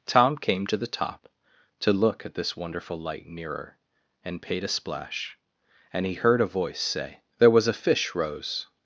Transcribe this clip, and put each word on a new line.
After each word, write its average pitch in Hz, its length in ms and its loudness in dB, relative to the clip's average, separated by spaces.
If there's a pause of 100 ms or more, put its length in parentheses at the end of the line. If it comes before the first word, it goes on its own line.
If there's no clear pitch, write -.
Tom 131 320 4
came 98 300 -2
to 107 100 0
the 113 100 -6
top, - 420 -6 (500)
to 104 140 2
look 101 320 2
at 78 100 -12
this - 220 -6
wonderful 85 420 -8
light 80 280 -8
nearer, 82 500 -10 (460)
and 87 180 -8
paid 92 220 -4
a 98 40 -6
splash. - 720 -8 (560)
And 92 120 -2
he 92 80 -4
heard 120 280 4
a 110 40 4
voice 87 360 -4
say: - 380 -6 (200)
"There 120 100 10
was 113 180 6
a 110 60 0
fish - 420 0
rose." 76 520 -6 (180)